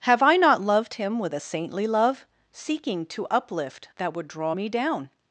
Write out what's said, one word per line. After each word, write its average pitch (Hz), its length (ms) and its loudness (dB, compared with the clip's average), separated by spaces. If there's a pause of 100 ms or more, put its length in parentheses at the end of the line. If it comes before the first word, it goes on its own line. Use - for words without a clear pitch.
Have 240 220 4
I 302 120 6
not 320 260 6
loved 208 340 0
him 214 240 -4
with 170 140 -4
a 147 60 -4
saintly 170 480 -6
love, 226 400 0 (260)
seeking 233 540 -6
to 196 200 -8
uplift 165 720 -4
that 175 160 -4
would 160 140 -8
draw 160 260 -4
me 196 180 -4
down? 233 400 -4 (220)